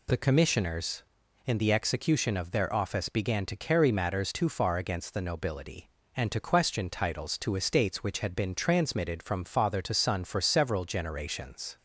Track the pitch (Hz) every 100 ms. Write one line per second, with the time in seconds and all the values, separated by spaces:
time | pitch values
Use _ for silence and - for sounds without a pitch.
0 | - 127 - 139 165 120 90 82 - -
1 | _ _ _ _ - 110 107 107 - -
2 | - 151 - 98 85 110 95 107 95 -
3 | - 113 107 107 95 98 - 165 147 101
4 | 87 95 98 - 165 - 98 87 90 85
5 | - 104 90 82 85 76 73 - - _
6 | _ - 113 110 - 175 165 - 90 -
7 | 90 78 78 - - 95 - 156 101 -
8 | 104 - 101 90 95 90 - 175 156 -
9 | 85 82 - 95 90 131 107 95 - 110
10 | - 98 90 - - 160 135 101 87 95
11 | 82 73 76 - 65 80 - -